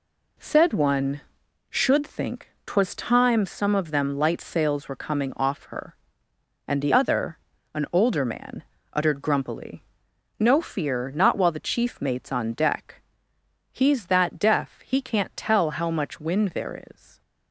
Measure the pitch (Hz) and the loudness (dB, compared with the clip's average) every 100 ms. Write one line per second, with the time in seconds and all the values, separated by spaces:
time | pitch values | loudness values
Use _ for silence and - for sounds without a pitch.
0 | _ _ _ _ - 302 330 196 143 139 | _ _ _ _ 2 4 4 2 2 2
1 | 135 143 - _ _ _ _ - - 285 | 0 -4 -10 _ _ _ _ -2 2 2
2 | 294 - - - - _ - - 185 - | 2 -6 -6 -6 -14 _ -2 0 0 -4
3 | - 240 247 233 196 - 202 202 160 151 | 0 2 4 2 -2 -2 0 0 0 -2
4 | 139 139 151 170 - 165 151 147 - 135 | 0 0 0 0 -4 0 0 0 -4 -10
5 | - 147 139 - 135 143 - - - _ | -4 -2 -2 -2 -2 -2 -10 -10 -10 _
6 | _ _ _ _ _ _ - 143 143 214 | _ _ _ _ _ _ -4 -2 2 2
7 | 254 110 151 - _ _ _ 156 151 175 | 2 -2 -2 -8 _ _ _ -6 0 2
8 | 240 165 127 - 50 - - _ _ - | 2 0 -2 -4 -10 -14 -14 _ _ -2
9 | 156 143 151 139 131 113 - 165 _ _ | 0 -2 0 0 -2 -8 -10 -14 _ _
10 | _ _ _ _ 214 294 - - 147 127 | _ _ _ _ 2 2 0 -4 -2 -2
11 | 131 147 208 170 180 156 - - 240 - | -4 2 2 4 0 0 -4 -2 -2 -2
12 | 143 123 - 127 113 117 156 - - - | -2 -2 -2 -2 -2 0 0 0 -8 -20
13 | _ _ _ _ _ _ _ - 269 269 | _ _ _ _ _ _ _ 0 2 2
14 | 180 185 185 - 214 160 - - - 269 | 2 2 2 0 2 2 -2 -16 -4 -4
15 | - 214 190 - - 220 160 147 170 165 | 0 -2 -2 -8 0 2 2 0 -2 0
16 | 143 - 156 190 202 113 85 53 - - | -2 -4 -2 0 0 -2 -6 -8 -14 -20
17 | - _ _ _ _ | -20 _ _ _ _